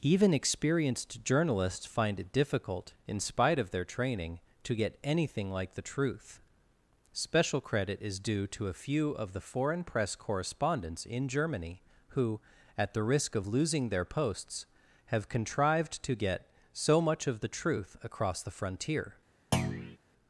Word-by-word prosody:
Even 190 +6 +7
experienced 145 -4 +2
journalists 110 - +3
find 105 -4 0
it 95 0 -10
difficult, 140 +1 0
in - - -3
spite - - +4
of - - -1
their 90 -1 -2
training, 90 -9 -3 0.2
to - - -1
get 110 -3 -1
anything 140 - 0
like 95 -1 -4
the - - -6
truth. 135 -5 -3 0.7
Special 160 -3 +3
credit 100 -5 -1
is 100 -2 -4
due 100 -1 -1
to 100 +1 -5
a 95 - -3
few 150 - 0
of 110 -8 -6
the - - -6
Foreign 150 +7 -1
Press 105 - -1
correspondents 80 0 -2
in 125 +5 -3
Germany 125 - -2 0.3
who, 115 -6 0 0.4
at 100 -1 0
the 110 - +1
risk 140 +5 +3
of 105 -3 -1
losing 135 +2 +2
their 90 -3 0
posts, - - -3 0.4
have 110 -3 -1
contrived 150 +7 +2
to 130 -4 0
get, 95 -6 -1 0.3
so 155 +2 +5
much 155 -1 +1
of 115 -6 -1
the - - -1
truth - - -2
across - - -2
the - - -9
frontier. 95 +12 -3
120 Hz, 150 wpm, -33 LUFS, 100-150 Hz, 0.7 s, Even